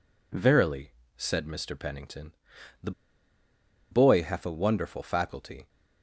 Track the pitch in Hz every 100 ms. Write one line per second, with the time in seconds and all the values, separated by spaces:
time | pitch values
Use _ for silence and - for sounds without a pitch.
0 | _ _ _ 104 110 143 85 67 69 _
1 | _ _ - 87 78 78 - - 76 69
2 | 67 - 78 _ _ - - _ - -
3 | _ _ _ _ _ _ _ _ _ -
4 | 135 95 82 92 90 80 101 107 82 -
5 | - 87 87 82 - - - _ _ _